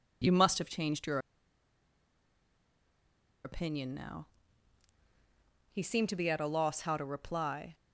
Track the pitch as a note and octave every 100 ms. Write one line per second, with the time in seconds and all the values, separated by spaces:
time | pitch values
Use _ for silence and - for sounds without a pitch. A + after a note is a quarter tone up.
0 | _ _ D#3 F3+ F#3+ - E3 - D#3 D3+
1 | - C#3+ - _ _ _ _ _ _ _
2 | _ _ _ _ _ _ _ _ _ _
3 | _ _ _ _ C3+ - E3+ D3 C3 C3+
4 | - - D3+ _ _ _ _ _ _ _
5 | _ _ _ _ _ _ _ - F3 A#3
6 | A3 F3+ E3+ D#3 D3+ D#3+ D#3 - F3 D3+
7 | C#3 C#3+ - E3+ D3+ C#3 E3+ D#3+ _